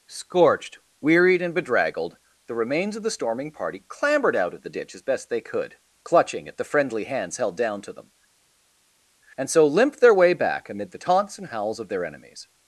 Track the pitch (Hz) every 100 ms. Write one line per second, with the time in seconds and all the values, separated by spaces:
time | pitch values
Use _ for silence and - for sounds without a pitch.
0 | _ - - 180 156 107 - - _ _
1 | 143 170 180 180 175 165 123 110 80 80
2 | 85 - _ _ - 117 117 147 202 220
3 | 214 - 120 113 151 - 87 85 _ -
4 | 285 294 220 120 87 87 87 80 - 95
5 | - 127 - 117 - 113 67 - _ _
6 | - 170 - 107 76 - - 147 139 110
7 | 104 131 90 - 113 87 113 101 - -
8 | - _ _ _ _ _ _ _ _ _
9 | _ _ _ - 131 165 151 160 269 -
10 | 247 196 175 170 98 71 - 101 101 -
11 | - 185 202 - 185 113 104 110 104 95
12 | 82 71 64 - - _